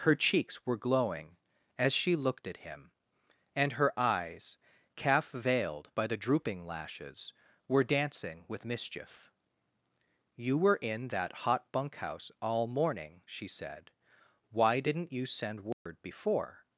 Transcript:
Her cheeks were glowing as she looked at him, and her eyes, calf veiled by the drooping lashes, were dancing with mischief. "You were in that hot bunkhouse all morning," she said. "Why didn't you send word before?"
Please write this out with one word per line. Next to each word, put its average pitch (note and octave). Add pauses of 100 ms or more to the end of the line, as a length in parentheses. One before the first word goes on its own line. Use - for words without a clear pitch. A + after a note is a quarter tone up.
Her D#3
cheeks -
were B2
glowing G2 (420)
as C3
she -
looked C3+
at -
him, D2+ (640)
and C#3
her C#3
eyes, F2+ (380)
calf C#3+
veiled A2+
by A2
the A2
drooping G#2+
lashes, D#2 (340)
were C3+
dancing C3
with A2
mischief. - (1040)
"You B2
were G3
in A2+
that F#2
hot -
bunkhouse B2+ (100)
all A2+
morning," A2
she -
said. - (600)
"Why A2+
didn't D3+
you B2+
send G#2+
word -
before?" - (120)